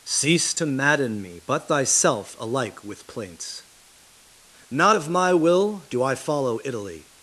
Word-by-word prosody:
Cease 160 +3 +2
to 165 - -2
madden 135 -6 0
me 85 -3 -16
but - - -4
thyself - - +2
alike 115 -3 -6
with 105 -2 -15
plaints. 95 -8 -12 1.0
Not 205 +5 +4
of 160 -8 -2
my 180 +1 +2
will 180 +4 +2
do 125 0 -3
I 135 0 0
follow 135 -4 -3
Italy. 100 - -10
135 Hz, 140 wpm, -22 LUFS, 110-170 Hz, 1.0 s, Not